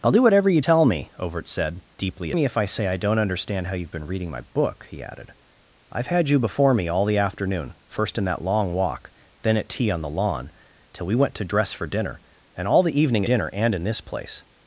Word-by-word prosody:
"I'll -, -, +5 dB
do 225 Hz, +4 st, +6 dB
whatever 200 Hz, -4 st, +7 dB
you 165 Hz, -5 st, +5 dB
tell 160 Hz, +2 st, +6 dB
me," 75 Hz, -7 st, +1 dB
Overt -, -, -6 dB
said, 85 Hz, +4 st, -1 dB, 0.2 s
deeply 95 Hz, -1 st, -5 dB
me 165 Hz, -4 st, +2 dB
if 120 Hz, -4 st, -1 dB
I 105 Hz, -, +2 dB
say 100 Hz, 0 st, +2 dB
I 95 Hz, 0 st, -1 dB
don't 105 Hz, +4 st, +1 dB
understand 95 Hz, -2 st, -1 dB
how 95 Hz, -, -5 dB
you've 90 Hz, -4 st, -6 dB
been 75 Hz, -2 st, -8 dB
reading 90 Hz, -1 st, -6 dB
my 60 Hz, -5 st, -8 dB
book," -, -, -3 dB
he -, -, -12 dB
added. -, -, -14 dB, 0.6 s
"I've 120 Hz, +2 st, -4 dB
had 175 Hz, -3 st, +2 dB
you 145 Hz, 0 st, +5 dB
before 135 Hz, +3 st, +3 dB
me 100 Hz, -7 st, +1 dB
all 90 Hz, +4 st, +1 dB
the 105 Hz, 0 st, +1 dB
afternoon, 95 Hz, -2 st, -2 dB
first 110 Hz, +1 st, -3 dB
in 100 Hz, -, 0 dB
that 90 Hz, -2 st, -3 dB
long 95 Hz, -1 st, 0 dB
walk, 95 Hz, 0 st, -3 dB, 0.3 s
then 110 Hz, 0 st, +3 dB
at 110 Hz, -, -2 dB
tea 115 Hz, -4 st, 0 dB
on 85 Hz, -5 st, -2 dB
the 75 Hz, -, -6 dB
lawn, 75 Hz, -, -2 dB, 0.4 s
till 90 Hz, -, -8 dB
we 105 Hz, +6 st, 0 dB
went 140 Hz, +2 st, +2 dB
to 105 Hz, -, -4 dB
dress 90 Hz, -, +1 dB
for -, -, -5 dB
dinner, -, -, -4 dB, 0.3 s
and -, -, -5 dB
all -, -, +7 dB
the 160 Hz, -5 st, +1 dB
evening 120 Hz, -10 st, +3 dB
dinner 125 Hz, -3 st, +1 dB
and 110 Hz, +3 st, +1 dB
in 85 Hz, -2 st, -4 dB
this 110 Hz, +2 st, 0 dB
place." -, -, -7 dB
105 Hz, 240 wpm, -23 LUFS, 90-125 Hz, 0.6 s, whatever